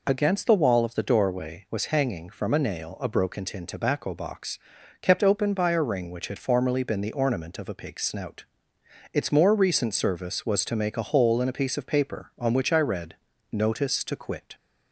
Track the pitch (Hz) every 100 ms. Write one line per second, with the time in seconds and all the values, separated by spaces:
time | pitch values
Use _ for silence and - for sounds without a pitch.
0 | - 135 147 196 - 202 143 120 117 -
1 | 104 117 98 90 80 85 _ 110 - 156
2 | 135 90 85 - 104 147 127 85 80 92
3 | 123 107 92 - 95 95 87 87 117 143
4 | 98 87 80 - - - - - - _
5 | - 180 196 202 208 190 175 170 139 95
6 | 87 87 - 101 - 123 127 127 123 101
7 | 104 - 135 98 82 - 101 98 82 -
8 | - 104 92 - - _ _ _ _ -
9 | - 151 - 147 185 214 190 - 113 -
10 | 110 87 90 - - 101 - 113 107 -
11 | 107 143 117 117 127 - 135 - - 147
12 | 139 - - _ 120 123 127 160 143 92
13 | 82 - _ _ _ 104 110 110 139 -
14 | - 143 - 85 _ - _ _ _